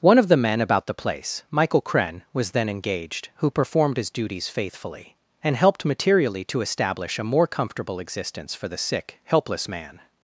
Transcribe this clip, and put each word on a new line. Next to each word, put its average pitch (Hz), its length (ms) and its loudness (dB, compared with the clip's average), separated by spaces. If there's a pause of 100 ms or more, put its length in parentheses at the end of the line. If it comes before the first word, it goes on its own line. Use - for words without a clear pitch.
One 196 160 8
of 208 120 4
the 170 80 8
men 113 240 2
about 101 260 2
the 104 80 -4
place, - 560 -6
Michael 156 300 2
Kren, 90 420 -2 (100)
was 117 180 -2
then 113 180 0
engaged, 95 680 -6
who 151 160 0
performed 143 460 2
his 113 120 -4
duties 101 400 -6
faithfully, - 680 -8 (280)
and 151 120 0
helped 180 300 2
materially 139 600 2
to - 160 -2
establish 95 580 -4
a 113 40 -4
more 135 220 2
comfortable 104 540 -6
existence 87 560 -10
for - 120 -8
the 87 120 -8
sick, - 460 -6
helpless 127 440 0
man. 80 320 -12 (240)